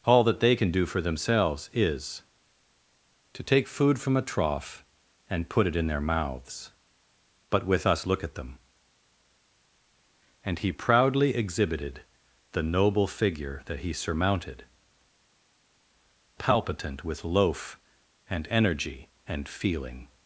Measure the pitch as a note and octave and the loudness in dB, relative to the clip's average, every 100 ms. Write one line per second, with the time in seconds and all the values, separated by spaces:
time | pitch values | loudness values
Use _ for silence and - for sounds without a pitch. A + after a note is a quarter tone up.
0 | - B2 A2+ G2+ A#2 B2 G2 F2 F2 F#2+ | 6 6 6 2 2 4 2 2 0 0
1 | E2+ D#2+ - A2+ F2 D2 - A#2+ F#2 D2 | -2 -2 0 2 2 -2 -6 0 0 0
2 | - - _ _ _ _ _ _ _ _ | -8 -14 _ _ _ _ _ _ _ _
3 | _ _ _ - - C3+ C3 - C#3+ C#3+ | _ _ _ -14 2 2 2 0 2 2
4 | C3+ C3 - - D#2 D2 - - _ _ | 0 -2 0 -2 0 -2 -6 -18 _ _
5 | _ _ _ F2+ E2 - F#2+ E2 D#2+ D2 | _ _ _ -4 0 2 2 0 -2 -2
6 | D2+ E2 D2 B1+ - - - _ _ _ | 0 -2 -2 -6 -12 -16 -16 _ _ _
7 | _ _ _ _ _ G2+ F2+ F#2 F#2+ E2+ | _ _ _ _ _ 0 2 2 4 2
8 | F#2 F2 E2 - C2 C2+ _ _ _ _ | 2 -2 -2 -8 -12 -14 _ _ _ _
9 | _ _ _ _ _ _ _ _ _ _ | _ _ _ _ _ _ _ _ _ _
10 | _ _ _ _ G2+ F2+ G2 E2+ - A#2 | _ _ _ _ -6 -2 -2 -2 2 4
11 | C3 C3+ C#3+ A#2+ G#2 F2 F#2+ D#2+ C#2+ - | 4 2 0 0 -4 0 0 0 -6 -10
12 | - _ _ _ _ F2 D#2+ F2+ G#2 G2+ | -20 _ _ _ _ -4 0 2 4 2
13 | G2 - G#2 D#2 C#2+ C#2 - C#2+ E2+ E2 | -2 0 -2 -2 -8 -10 -10 -6 -6 -4
14 | - D#2+ F#2 F#2+ C#2 C2 - _ _ _ | -4 0 2 0 -4 -16 -20 _ _ _
15 | _ _ _ _ _ _ _ _ _ _ | _ _ _ _ _ _ _ _ _ _
16 | _ _ _ _ - G#2 - E2 D#2 C#2+ | _ _ _ _ 0 0 0 -6 -8 -8
17 | E2 D#2 E2+ F#2 F#2+ D2 - - _ _ | -6 -6 0 4 4 0 -10 -16 _ _
18 | _ _ _ F2 D#2+ A2+ G#2+ D2+ D#2 C2+ | _ _ _ -6 -2 2 2 2 -6 -10
19 | - _ - D#2 C#2+ - G2+ D#2+ B1+ B1+ | -18 _ -8 -8 -8 -4 -2 -2 -6 -12
20 | A#1+ _ | -18 _